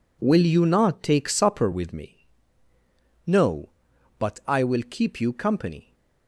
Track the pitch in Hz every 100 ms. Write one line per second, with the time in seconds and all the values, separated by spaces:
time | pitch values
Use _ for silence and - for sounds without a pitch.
0 | _ _ 123 170 170 170 170 185 220 -
1 | - 147 - - 202 - 107 90 85 80
2 | 76 _ _ _ _ _ _ _ _ _
3 | _ _ - 190 131 76 - _ _ _
4 | _ _ 104 - - 139 127 123 - -
5 | 226 - 117 123 202 202 90 76 _ _
6 | _ _